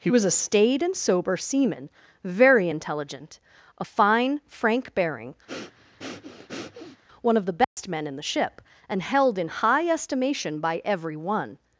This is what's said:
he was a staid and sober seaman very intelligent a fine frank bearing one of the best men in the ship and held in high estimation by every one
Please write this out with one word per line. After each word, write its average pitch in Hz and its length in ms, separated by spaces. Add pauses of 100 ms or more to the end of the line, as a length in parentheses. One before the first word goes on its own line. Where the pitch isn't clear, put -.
he - 80
was 240 160
a 180 60
staid 226 500
and 359 140
sober 185 420
seaman 165 520 (340)
very 196 460
intelligent 151 720 (400)
a 185 60
fine 233 680
frank 233 460
bearing 147 400 (1900)
one 226 160
of 196 80
the 185 80
best - 340
men 156 200
in 139 80
the 143 80
ship - 400 (260)
and 190 140
held 254 340
in 175 100
high 262 400
estimation 262 720
by 165 240
every 165 340
one 160 420 (220)